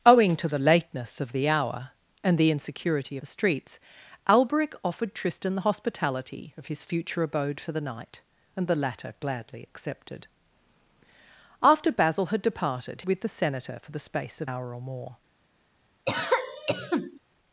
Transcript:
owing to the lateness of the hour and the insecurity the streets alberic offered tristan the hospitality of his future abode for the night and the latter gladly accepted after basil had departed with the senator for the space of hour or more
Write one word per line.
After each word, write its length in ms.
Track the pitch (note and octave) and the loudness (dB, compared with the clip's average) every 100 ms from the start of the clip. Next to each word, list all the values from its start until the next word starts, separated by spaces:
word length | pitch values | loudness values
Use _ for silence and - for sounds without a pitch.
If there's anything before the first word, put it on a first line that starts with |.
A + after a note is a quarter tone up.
owing 320 | A#3+ B3 G3+ E3 | 10 10 8 4
to 100 | D#3+ | 0
the 100 | C#3+ | 2
lateness 640 | C#3 E3+ - C3+ A#2 - | 6 6 4 -10 -8 -8
of 100 | C3 | -4
the 160 | C3 C#3+ | 0 2
hour 440 | D#3 B2 - C3 _ _ _ | 2 0 -4 -10 _ _ _
and 160 | F#3+ E3 | 2 4
the 100 | D#3+ | 4
insecurity 680 | D3 - - E3+ D3+ - C#3 | 4 -4 -6 -2 -2 -2 -10
the 80 | |
streets 520 | C#3 - G3+ C3+ - - - - - - | -10 -2 0 0 -6 -20 -20 -20 -20 -6
alberic 480 | - A3 B3+ D4+ D4+ - | 4 6 6 0 -2 -4
offered 280 | - - A3+ | -6 -4 -6
tristan 420 | - F3+ - F#3+ | -2 -4 -2 -4
the 80 | F#3+ | 0
hospitality 920 | G#3 G3+ - - D3 B2+ - A#2 C#3 - | 0 0 -4 -2 -2 -2 -6 -12 -14 -16
of 100 | - | -10
his 180 | D3+ | -10
future 380 | - E3+ E3 - | -4 -4 -4 -4
abode 360 | D#3+ D#3 C#3+ C#3+ | -2 -2 -4 -6
for 140 | - | -6
the 80 | D3+ | -6
night 400 | C#3+ A2+ - - _ _ _ | -6 -10 -14 -18 _ _ _
and 140 | - F3+ | -6 -2
the 60 | |
latter 400 | D#3+ C3+ - A#2+ - | 0 0 -4 -12 -8
gladly 440 | C#3+ B2 - A#2 | -6 -6 -8 -16
accepted 640 | - - - - - - - _ _ _ _ _ _ _ _ _ - - - _ | -14 -10 -10 -10 -14 -16 -18 _ _ _ _ _ _ _ _ _ -20 -20 -20 _
after 300 | C4+ D#4 E4 | 4 6 2
basil 360 | A3+ D#3+ D#3 F3+ | 2 2 2 0
had 140 | G#3+ | 0
departed 600 | A3 - D#3 B2+ - - | -2 0 -2 -2 -8 -8
with 160 | F3+ F#3 | -4 -2
the 80 | A3 | -4
senator 500 | - D#3+ C3 - A#2+ | -2 -2 -2 -8 -10
for 80 | - | -10
the 80 | D3 | -10
space 420 | - D3 C3+ - | -6 -6 -6 -8
of 100 | |
hour 280 | C#3 B2+ B2 | -8 -6 -8
or 80 | A#2+ | -10
more 360 | C3 B2+ B2 A#2+ _ _ _ _ _ _ _ _ - - - - - - - C6+ - D#4+ - - _ _ _ | -10 -10 -12 -16 _ _ _ _ _ _ _ _ -4 -4 2 0 0 -8 -4 -4 0 -2 -2 -16 _ _ _